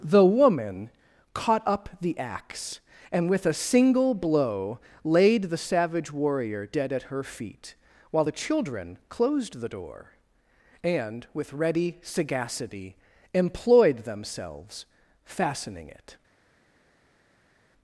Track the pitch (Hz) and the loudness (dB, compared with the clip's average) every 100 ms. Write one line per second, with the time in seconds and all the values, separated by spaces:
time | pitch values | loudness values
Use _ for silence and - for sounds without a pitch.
0 | 156 202 185 226 285 156 107 92 110 _ | 6 8 8 8 6 4 -4 -8 -12 _
1 | _ _ _ - - 220 214 202 - - | _ _ _ -6 0 0 0 -2 -6 -6
2 | 175 151 123 92 _ - - - _ - | -6 -4 -8 -10 _ -14 -12 -14 _ -20
3 | - 180 170 190 170 151 - 247 262 262 | -4 -2 2 2 0 -2 2 6 6 4
4 | 262 208 165 151 127 101 95 120 - - | 2 0 2 2 2 -2 -6 -8 -16 -8
5 | 156 165 202 233 190 165 - 175 170 165 | 2 6 6 4 0 -6 -2 0 0 -2
6 | 147 143 147 139 113 104 101 151 131 131 | -6 -2 0 0 -4 -6 -6 -4 -4 -4
7 | - 135 135 - 104 - - - _ _ | -6 -10 -8 -10 -12 -12 -20 -20 _ _
8 | _ 160 151 - - 311 185 113 87 92 | _ 0 0 -2 -2 -2 -2 -6 -10 -14
9 | _ - 240 294 208 123 113 104 80 50 | _ 0 0 0 -4 -8 -8 -8 -12 -14
10 | 50 _ _ _ _ _ _ _ 170 170 | -20 _ _ _ _ _ _ _ -4 -2
11 | 110 117 - 156 135 139 160 165 175 160 | -4 -10 -10 -8 -8 -2 0 0 -2 -6
12 | - - 147 135 120 - 113 101 95 - | -6 -4 -2 -4 -4 -8 -8 -10 -14 -18
13 | _ _ _ 180 180 - - 240 190 120 | _ _ _ -2 -2 -2 6 8 8 2
14 | 113 104 104 - 87 73 98 - - _ | -8 -10 -10 -10 -12 -12 -16 -18 -20 _
15 | _ _ - - 165 135 - 90 76 - | _ _ -14 -4 -4 -4 -10 -12 -16 -20
16 | - - _ _ _ _ _ _ _ _ | -20 -20 _ _ _ _ _ _ _ _
17 | _ _ _ _ _ _ _ _ | _ _ _ _ _ _ _ _